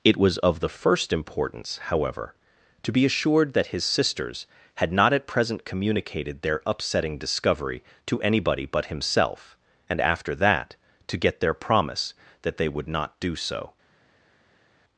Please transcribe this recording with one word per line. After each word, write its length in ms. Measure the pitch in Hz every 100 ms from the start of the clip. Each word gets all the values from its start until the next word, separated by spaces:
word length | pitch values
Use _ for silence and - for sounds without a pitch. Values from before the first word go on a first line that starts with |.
It 140 | 110 -
was 200 | 95 85
of 200 | 90 82
the 100 | 82
first 440 | - - 175 -
importance, 680 | 85 76 - 67 57 - -
however, 480 | - 82 69 60 55 _ _ _ _ _
to 80 | -
be 140 | 120
assured 480 | 131 - 156 156 147
that 140 | 117 -
his 160 | 92
sisters 640 | - - - - 62 60 - _ _
had 160 | - 85
not 220 | 95 110
at 140 | 139 -
present 380 | 127 113 110
communicated 760 | - 92 104 104 - 80 71 71
their 200 | 80 78
upsetting 520 | - - - 92 78 73
discovery 680 | 76 - 98 78 67 62 _ _ -
to 140 | 117
anybody 440 | 104 110 82 67
but 200 | 69 78
himself, 720 | - 76 - 117 67 - - _ _ _ _
and 120 | 82
after 320 | 69 82 -
that 400 | 71 101 80 58 - _ _ -
to 100 | 90
get 220 | 90 -
their 140 | 85
promise 600 | 80 - 110 76 62 - - - _
that 160 | 82 -
they 120 | 80
would 200 | 71 67
not 320 | 80 76 _
do 160 | 90
so. 380 | 80 - 52 - _ _ _ _ _ _ _ _ _ _ _ _